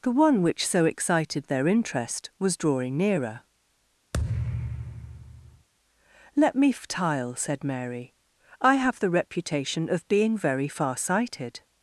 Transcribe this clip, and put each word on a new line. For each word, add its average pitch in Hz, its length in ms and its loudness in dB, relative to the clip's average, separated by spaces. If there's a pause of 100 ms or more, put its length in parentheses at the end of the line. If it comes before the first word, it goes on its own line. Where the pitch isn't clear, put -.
The 254 80 0
one 269 300 6
which - 240 2
so 170 200 2
excited 160 580 0
their 135 240 0
interest 180 720 -2
was 185 160 0
drawing 131 420 0
nearer. 151 440 -2 (3000)
"Let 294 180 4
me 269 200 4
ftile," 139 640 -2
said - 260 -4
Mary. 123 500 -6 (460)
"I 262 160 4
have 262 240 0
the 196 100 0
reputation 160 800 -2
of - 200 -2
being 214 280 2
very 139 300 0
far 135 300 -2
sighted." 185 640 -4 (220)